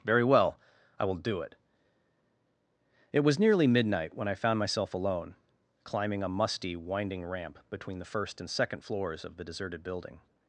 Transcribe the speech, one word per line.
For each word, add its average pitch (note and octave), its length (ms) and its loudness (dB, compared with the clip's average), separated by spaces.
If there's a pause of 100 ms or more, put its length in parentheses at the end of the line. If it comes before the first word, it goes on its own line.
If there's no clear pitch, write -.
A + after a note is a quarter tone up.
"Very A#2 200 4
well, A#2+ 340 6 (420)
I G#2+ 60 0
will F#2+ 100 0
do F2+ 260 -4
it!" - 140 -12 (1600)
It C#3+ 100 4
was D3 180 4
nearly G3+ 280 6
midnight G#2 460 2
when G#2+ 140 -4
I G2 80 -2
found A2+ 220 2
myself G#2 360 -2
alone, F#2 420 -4 (480)
climbing G2+ 400 -2
a F#2 60 -2
musty, F#2+ 460 -2
winding F#2 500 -4
ramp F2 340 -8 (100)
between F#2+ 300 -10
the F2 60 -10
first - 340 -6
and F#2+ 100 -10
second - 340 -4
floors F#2 420 -6
of E2+ 120 -12
the - 80 -12
deserted E2+ 380 -8
building. F2+ 380 -10 (280)